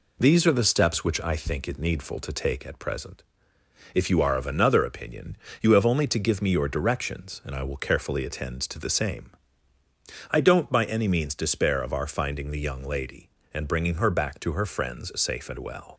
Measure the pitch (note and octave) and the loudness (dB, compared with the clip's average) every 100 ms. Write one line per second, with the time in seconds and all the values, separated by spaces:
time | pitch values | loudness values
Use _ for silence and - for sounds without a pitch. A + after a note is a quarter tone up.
0 | _ _ B2+ E3+ E3 B2+ A2 - E2+ - | _ _ 6 6 6 4 2 4 4 2
1 | - - E2+ D2+ - C#2 - - E2 D#2 | -2 -2 -2 -2 -2 -4 -4 -2 0 0
2 | - A1 - C#2 C#2 C2 - - - A1 | -2 -8 -6 -2 -2 -2 -8 -8 -6 -6
3 | - - _ _ _ _ _ _ - F#2 | -10 -16 _ _ _ _ _ _ -2 0
4 | F2 F2 C#2+ C2+ C2+ D2 A#2+ A#2 B1 - | 4 4 4 2 0 2 4 4 2 -6
5 | A1 G#1+ - F#2 - - A2 G#2 A#2 C3+ | -12 -12 -12 -14 -16 0 6 8 6 2
6 | D3 A#2 G2+ G2 G2 F2 C#2+ D2+ F#2+ B2 | 0 0 0 2 2 2 2 0 0 -2
7 | - - - - C#2+ C2+ C2+ C#2 - D#2+ | -4 -8 -12 -14 -8 -6 -6 -6 0 0
8 | - C#2+ B1+ - B1+ B1 - D#2 - - | 0 -4 -4 -8 -8 -8 -8 -8 -4 -2
9 | G#2+ A#1 - _ _ _ _ _ _ _ | -2 -6 -14 _ _ _ _ _ _ _
10 | - - - - C#3+ F3+ C#3 B2 A2 A2 | -20 -20 -2 4 6 4 4 0 2 0
11 | G#2+ F2 D2 - D#2 - D#2+ C2+ B1+ C#2 | 2 2 0 -4 -4 0 0 0 -2 -4
12 | C#2+ - C#2+ C#2+ C#2+ D2 D2 C2+ C#2 C#2+ | -4 -4 -4 -4 -6 -4 -4 -6 -6 -6
13 | C2 - _ _ _ D2+ D2 D#2+ E2+ E2 | -6 -12 _ _ _ -8 -2 0 0 0
14 | A2 E2+ C#2+ - - D2+ G#2 - B1 A#1+ | 0 0 -2 -4 -4 -4 -4 -4 -6 -6
15 | - - - B1 - B1+ B1 G1+ - | -10 -6 -4 -4 -8 -10 -10 -12 -16